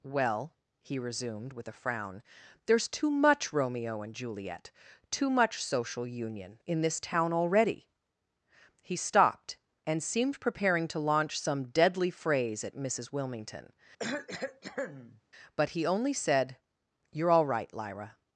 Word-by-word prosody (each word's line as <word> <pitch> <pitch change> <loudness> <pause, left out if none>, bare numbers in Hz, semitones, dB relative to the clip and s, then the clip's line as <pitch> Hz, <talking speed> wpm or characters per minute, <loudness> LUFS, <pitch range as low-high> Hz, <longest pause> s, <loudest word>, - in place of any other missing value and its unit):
Well," 135 -1 -1 0.3
he 140 - -6
resumed, 120 0 -6
with 120 -2 -13
a 110 - -10
frown, 105 -4 -5 0.4
"there's 225 0 +5
too 300 -1 -1
much 290 - +5
Romeo 120 -6 -2
and 110 +1 -11
Juliet, 100 -8 -9 0.4
too 275 -1 +1
much 240 -4 +4
Social 120 +1 -2
Union, 110 -3 -9
in 170 -2 -1
this 160 0 +1
town 170 -1 +1
already." 175 +7 +3 0.9
He 180 - -6
stopped, - - +4 0.3
and 155 +1 -1
seemed 245 - 0
preparing 185 -8 +2
to 160 - -5
launch 150 0 +2
some 140 -5 -2
deadly 180 +5 +4
phrase 130 - -1
at - - -9
Missus 125 -2 -5
Wilmington, 130 -6 -7 1.8
but 150 -1 +1
he 165 -3 -2
only 225 - +1
said, 130 - +1 0.5
"You're 165 +3 +1
all 165 -1 +8
right, 115 -6 -2
Lyra." 105 -1 -10
140 Hz, 135 wpm, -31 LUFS, 115-170 Hz, 1.8 s, all